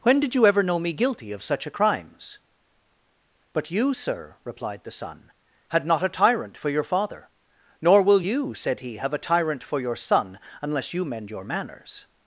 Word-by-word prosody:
When 255 Hz, +4 st, +6 dB
did 285 Hz, -3 st, 0 dB
you 245 Hz, -5 st, +7 dB
ever 205 Hz, 0 st, +5 dB
know 175 Hz, -2 st, 0 dB
me 170 Hz, 0 st, -2 dB
guilty 230 Hz, -, -2 dB
of 100 Hz, -2 st, -6 dB
such -, -, 0 dB
a -, -, -8 dB
crimes? -, -, -1 dB, 1.1 s
But -, -, -3 dB
you, 235 Hz, +11 st, +1 dB
sir, -, -, -1 dB
replied -, -, -8 dB
the -, -, -12 dB
son, -, -, -2 dB, 0.4 s
had 165 Hz, -1 st, +1 dB
not 165 Hz, +1 st, +2 dB
a 190 Hz, -, +2 dB
tyrant 230 Hz, +5 st, +2 dB
for 150 Hz, -, -3 dB
your 150 Hz, +1 st, 0 dB
father. 195 Hz, +6 st, -3 dB, 0.5 s
Nor 185 Hz, +5 st, +8 dB
will 200 Hz, 0 st, +6 dB
you, 255 Hz, +10 st, -2 dB
said 130 Hz, -, +1 dB
he, 120 Hz, -4 st, -9 dB
have 135 Hz, +5 st, -4 dB
a 150 Hz, -, -1 dB
tyrant 165 Hz, -4 st, 0 dB
for 145 Hz, -, -3 dB
your 125 Hz, -2 st, -3 dB
son, 95 Hz, -2 st, +2 dB, 0.2 s
unless 145 Hz, 0 st, -2 dB
you 180 Hz, +1 st, -2 dB
mend 115 Hz, -8 st, -8 dB
your 105 Hz, -3 st, -9 dB
manners. -, -, -6 dB
170 Hz, 195 wpm, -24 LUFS, 140-210 Hz, 1.1 s, Nor